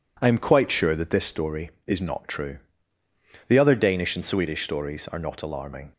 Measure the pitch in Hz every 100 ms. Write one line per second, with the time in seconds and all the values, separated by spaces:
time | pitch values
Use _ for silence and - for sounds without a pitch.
0 | _ _ 123 117 - 147 127 - 85 80
1 | 82 101 - - 78 78 82 _ - 92
2 | 87 67 - - 71 71 _ _ _ _
3 | _ _ _ - _ 127 143 120 101 92
4 | 87 87 85 98 80 78 - 76 73 76
5 | - 85 80 - 76 71 69 69 71